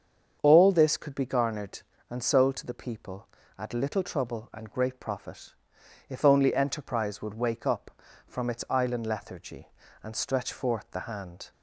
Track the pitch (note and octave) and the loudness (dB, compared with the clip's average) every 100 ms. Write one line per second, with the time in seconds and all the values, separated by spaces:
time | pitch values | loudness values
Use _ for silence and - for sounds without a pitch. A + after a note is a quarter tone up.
0 | _ _ _ _ D3 D#3+ G3 E3+ D#3 - | _ _ _ _ 8 10 8 6 4 2
1 | - C#3 B2+ B2+ A#2 G#2+ G2+ - _ _ | -6 -6 -2 0 0 -2 -8 -12 _ _
2 | _ B2 - C#3 C3+ C3+ C#3 - - A2+ | _ -6 2 4 4 0 -10 -10 -8 -10
3 | - F#2+ - _ _ - G2+ A#2+ C#3 G3 | -10 -12 -14 _ _ -12 -6 -2 0 -2
4 | F3+ D#3 B2 A#2 A2+ A2+ A2 - B2+ - | -2 -4 -2 -6 -8 -14 -8 -2 -2 -2
5 | - G2 - G2 - _ _ _ - - | -6 -6 -8 -14 -20 _ _ _ -20 -20
6 | _ C3 C#3+ C#3 C3+ C3 C#3 - - A#2+ | _ 2 4 6 4 2 -2 -4 -4 -4
7 | G#2+ G2+ G#2+ A2 A#2 A#2 C#3 A#2 - _ | -4 -6 -8 -4 -4 -2 -2 -2 -6 _
8 | - - _ - A#2+ A#2 - C3 B2+ A#2+ | -20 -20 _ -6 -4 -6 -2 0 0 -2
9 | A2 G#2+ - F2 - C#2+ - _ - - | -4 -6 -6 -14 -12 -16 -16 _ -20 -14
10 | G#2+ A2 - C3 - - B2+ A2+ - F#2 | -10 -8 -2 -2 -2 -4 -2 -2 -6 -10
11 | A#2+ G#2+ F#2 F2 - _ | -8 -8 -10 -14 -18 _